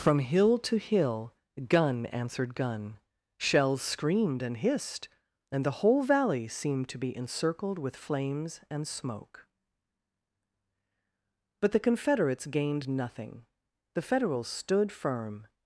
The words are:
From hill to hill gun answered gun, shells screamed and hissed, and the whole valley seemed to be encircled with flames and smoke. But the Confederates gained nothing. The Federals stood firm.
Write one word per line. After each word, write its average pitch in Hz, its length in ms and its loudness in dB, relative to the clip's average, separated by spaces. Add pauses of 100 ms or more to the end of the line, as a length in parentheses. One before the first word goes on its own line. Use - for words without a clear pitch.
From 151 160 6
hill 180 400 4
to 233 200 -2
hill 123 540 0 (360)
gun 135 400 4
answered 123 480 -4
gun, 110 420 -4 (400)
shells 135 460 2
screamed 160 580 0
and 120 160 -4
hissed, 214 520 -2 (420)
and 135 120 0
the 135 200 0
whole 247 180 6
valley 254 460 2
seemed 135 420 -2
to - 80 -12
be 127 180 -4
encircled 165 600 -4
with 135 180 -6
flames 143 720 -4
and 151 200 -4
smoke. - 580 -8 (2250)
But 202 120 2
the 220 80 2
Confederates 226 680 2
gained 147 420 0
nothing. 120 560 -6 (480)
The 175 80 -2
Federals 175 460 0
stood 202 440 0
firm. 110 540 -4 (200)